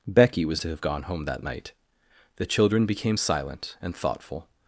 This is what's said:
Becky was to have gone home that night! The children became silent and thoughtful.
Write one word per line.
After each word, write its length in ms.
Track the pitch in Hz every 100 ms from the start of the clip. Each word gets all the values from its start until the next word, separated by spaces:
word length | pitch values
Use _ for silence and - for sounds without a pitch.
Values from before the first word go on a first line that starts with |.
| -
Becky 380 | 98 120 -
was 160 | 78 82
to 80 | 82
have 120 | 78
gone 220 | 76 73
home 220 | 73 87
that 180 | 71 64
night! 300 | - 62 - _ _ _ _ _ _ -
The 100 | -
children 380 | - 104 110
became 320 | 107 101 113 107
silent 600 | - 76 69 71 - -
and 140 | 87 -
thoughtful. 520 | 69 55 - 78 - _